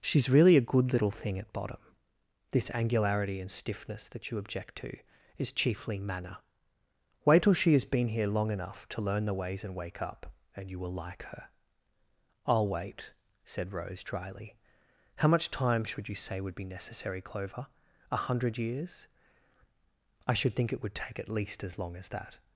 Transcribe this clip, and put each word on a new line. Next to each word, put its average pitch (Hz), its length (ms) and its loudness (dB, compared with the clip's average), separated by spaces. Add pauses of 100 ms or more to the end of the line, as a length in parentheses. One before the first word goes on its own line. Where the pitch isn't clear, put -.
She's 127 280 2
really 160 260 10
a 135 40 8
good 127 320 2
little 107 180 4
thing 98 260 -4
at - 160 -10
bottom; 104 240 -6 (720)
this - 220 2
angularity 104 680 2
and 95 120 -6
stiffness - 580 -6
that - 220 -10
you 113 80 -2
object - 380 -8
to - 200 -8 (400)
is 135 140 -2
chiefly 107 480 -2
manner. 92 380 -6 (880)
Wait 165 200 8
till 202 100 8
she 170 200 6
has 139 120 6
been 123 220 2
here 110 180 0
long 107 240 2
enough 95 400 -6
to - 120 -4
learn 104 240 0
the 104 80 0
ways 95 300 -4
and 95 120 -6
wake 87 260 -6
up, - 320 -8 (220)
and 95 160 -8
you 92 80 -6
will 90 140 -4
like 87 320 -8
her." - 240 -14 (1000)
"I'll 110 200 4
wait," 92 460 -6 (320)
said 95 280 -6
Rose, 90 280 -8
dryly. 95 540 -8 (600)
"How 151 100 4
much 160 240 4
time 120 320 2
should 110 260 -6
you 104 60 -6
say 95 260 -2
would 95 140 -6
be 98 100 -8
necessary, 92 560 -6
Clover? 101 460 -8 (420)
A 123 80 -2
hundred 120 400 0
years? 123 500 -6 (1160)
I 123 80 0
should 113 220 0
think 120 180 0
it - 80 -6
would 101 140 -6
take - 240 -6
at - 100 -8
least 107 340 -4
as 90 140 -8
long 87 180 -6
as 90 120 -12
that." 101 320 -10 (160)